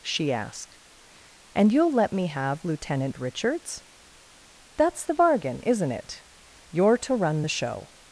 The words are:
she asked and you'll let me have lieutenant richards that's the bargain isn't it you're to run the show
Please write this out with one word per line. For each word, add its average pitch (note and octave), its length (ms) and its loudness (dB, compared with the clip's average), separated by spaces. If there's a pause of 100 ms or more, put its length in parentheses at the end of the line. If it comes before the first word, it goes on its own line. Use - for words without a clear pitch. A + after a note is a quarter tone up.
she D3 300 -2
asked - 460 -8 (760)
and G#3 180 6
you'll D#4 200 4
let A#3 200 2
me F#3 160 -2
have C#3+ 380 -4
lieutenant C#3 540 -2
richards A3 640 -4 (920)
that's D#4+ 280 2
the E4 100 -2
bargain A#3+ 480 2
isn't G3 300 0
it - 300 -10 (500)
you're G3+ 260 4
to C4 180 -2
run D#3 280 0
the D#3 60 -2
show A#2 420 -6 (220)